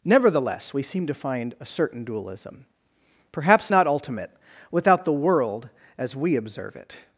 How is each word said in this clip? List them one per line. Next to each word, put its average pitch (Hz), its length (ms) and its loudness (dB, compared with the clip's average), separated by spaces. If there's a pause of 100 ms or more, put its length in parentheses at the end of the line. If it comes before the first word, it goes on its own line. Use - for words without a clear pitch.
Nevertheless, 165 680 2
we 139 80 -2
seem 180 260 -6
to 143 60 -4
find 123 460 -6
a 139 60 -14
certain 123 380 -4
dualism, 107 640 -10 (680)
perhaps 196 400 4
not 185 180 6
ultimate, 135 440 -2 (400)
without 180 340 4
the 160 80 2
world 131 560 0 (280)
as 127 180 -6
we 147 220 0
observe 107 400 -8
it. - 180 -18 (220)